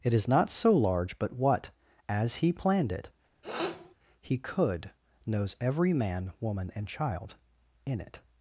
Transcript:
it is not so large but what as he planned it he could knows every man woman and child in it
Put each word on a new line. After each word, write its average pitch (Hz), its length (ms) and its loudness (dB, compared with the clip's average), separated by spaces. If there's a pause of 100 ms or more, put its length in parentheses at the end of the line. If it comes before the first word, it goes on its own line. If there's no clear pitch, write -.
it 120 100 2
is 110 140 4
not 139 220 4
so - 220 4
large 95 480 2
but - 140 -4
what 127 360 0 (380)
as 107 300 -2
he 170 160 2
planned 185 380 0
it - 180 -8 (1120)
he - 180 -4
could 95 520 -2 (360)
knows 104 340 -2
every 160 340 0
man 92 460 -2
woman 98 340 -4
and 104 140 -6
child - 480 -6 (500)
in 123 140 -4
it - 200 -14 (220)